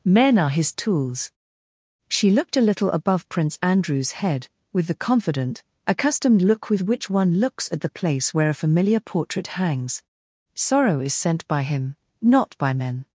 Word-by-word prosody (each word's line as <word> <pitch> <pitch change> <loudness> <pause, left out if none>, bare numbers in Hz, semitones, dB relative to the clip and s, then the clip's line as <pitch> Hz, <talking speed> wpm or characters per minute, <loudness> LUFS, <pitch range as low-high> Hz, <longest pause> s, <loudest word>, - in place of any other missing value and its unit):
Men 230 +6 +6
are 165 -8 +2
His 155 +2 0
tools." 135 - -2 0.8
She 200 - +3
looked 285 - +1
a - - +5
little 205 -3 +2
above 175 +2 -1
Prince 160 -3 -2
Andrew's 170 -8 +1
head 145 -11 -3 0.3
with 180 -4 0
the 170 - -2
confident, 160 - -1 0.2
accustomed 275 -7 +3
look 220 +5 +2
with 205 -2 +1
which 225 +4 -2
one 190 -2 +2
looks 255 -5 -2
at 165 -4 -4
the 165 - -3
place 145 -8 -2
where 155 -1 +2
a - - +1
familiar 170 +9 +2
portrait 180 -1 -4
hangs. 145 -9 -3 0.5
"Sorrow 265 - +2
is 135 +1 -2
sent 165 -2 -1
by 150 -3 -1
Him, 135 -1 -4 0.3
not 245 +2 +4
by 135 -2 0
men. 130 0 -5
175 Hz, 170 wpm, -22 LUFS, 145-210 Hz, 0.8 s, Men